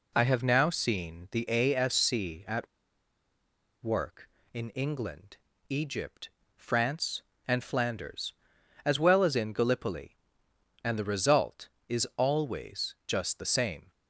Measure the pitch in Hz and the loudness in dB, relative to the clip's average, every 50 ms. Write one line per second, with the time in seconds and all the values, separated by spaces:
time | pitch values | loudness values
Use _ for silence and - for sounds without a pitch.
0 | _ _ _ 117 120 127 131 120 123 127 123 131 143 170 - - - 123 107 92 | _ _ _ 2 4 4 2 2 4 4 4 4 4 2 0 -2 -2 0 0 -2
1 | 87 82 82 85 90 - - 113 117 - 113 117 123 139 139 127 127 131 - - | -4 -8 -10 -12 -12 -4 -2 -2 0 0 2 2 2 2 2 2 0 0 2 0
2 | - - - 113 98 87 80 82 98 - 110 120 - _ _ _ _ _ _ _ | 0 2 0 -2 -2 -4 -6 -10 -8 -6 -6 -6 -6 _ _ _ _ _ _ _
3 | _ _ _ _ _ _ _ _ _ _ _ _ _ _ _ _ - 113 113 92 | _ _ _ _ _ _ _ _ _ _ _ _ _ _ _ _ -4 -2 0 0
4 | 71 71 _ - - _ _ _ _ _ - 117 117 117 - 127 135 147 151 135 | -2 -4 _ -20 -20 _ _ _ _ _ -10 -8 -8 -6 -4 -4 -4 -4 -4 -4
5 | 113 90 76 76 98 - - _ _ _ _ _ _ _ 139 143 156 139 - 113 | -6 -6 -8 -10 -18 -20 -20 _ _ _ _ _ _ _ -4 -4 -4 -4 -4 -6
6 | 82 - _ _ - - _ _ _ _ _ _ - - 120 117 120 127 151 165 | -6 -6 _ _ -18 -18 _ _ _ _ _ _ -4 0 2 2 2 2 0 -4
7 | - - - - _ _ _ _ _ - 123 127 - - - 127 120 120 117 98 | -6 -6 -6 -10 _ _ _ _ _ -2 -2 -2 0 -2 -2 0 0 0 -2 -6
8 | 80 - - - - - _ _ _ _ _ _ _ _ _ - - 147 139 135 | -10 -10 -10 -10 -12 -12 _ _ _ _ _ _ _ _ _ -4 0 0 0 4
9 | 156 175 185 196 196 165 135 123 110 107 104 - 120 120 127 - - 113 87 73 | 6 6 6 6 4 4 2 0 -2 0 0 2 2 2 2 0 0 -4 -4 -4
10 | 73 - _ _ _ _ _ _ _ _ _ _ _ _ _ _ - 117 117 107 | -10 -14 _ _ _ _ _ _ _ _ _ _ _ _ _ _ -4 -2 -2 -2
11 | 101 101 101 98 - 139 147 135 78 57 _ - - - _ _ _ - 120 117 | -2 -2 -2 0 4 4 4 4 4 0 _ -18 -20 -20 _ _ _ -4 -2 -2
12 | - - _ - 127 139 147 156 151 127 98 73 60 53 - - - - - _ | -2 -2 _ 2 2 2 2 2 0 -2 -4 -6 -6 -10 -8 -8 -8 -8 -8 _
13 | _ - - 98 90 - - _ - - - 135 123 107 82 73 78 90 _ _ | _ -2 -2 -2 0 -2 -6 _ -4 -2 0 0 0 -2 -4 -10 -14 -20 _ _
14 | _ | _